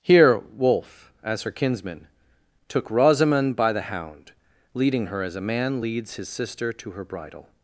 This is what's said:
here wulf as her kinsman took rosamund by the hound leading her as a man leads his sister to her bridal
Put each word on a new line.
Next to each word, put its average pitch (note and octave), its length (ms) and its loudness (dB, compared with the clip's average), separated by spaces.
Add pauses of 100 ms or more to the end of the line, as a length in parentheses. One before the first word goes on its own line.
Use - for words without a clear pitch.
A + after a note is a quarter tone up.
here D3+ 380 8
wulf - 720 -2 (100)
as A2 200 -4
her G#2 80 -6
kinsman F#2 560 -4 (600)
took - 220 -2
rosamund C#3 640 4
by A2+ 160 2
the G#2 120 -4
hound E2 480 -12 (420)
leading B2+ 340 0
her G2 140 -6
as F2+ 140 -6
a F#2+ 60 -6
man A#2+ 400 -4
leads A2+ 360 -6
his F#2+ 140 -10
sister A#2 420 -6
to G#2+ 200 -12
her F#2+ 120 -10
bridal D#2+ 460 -14 (140)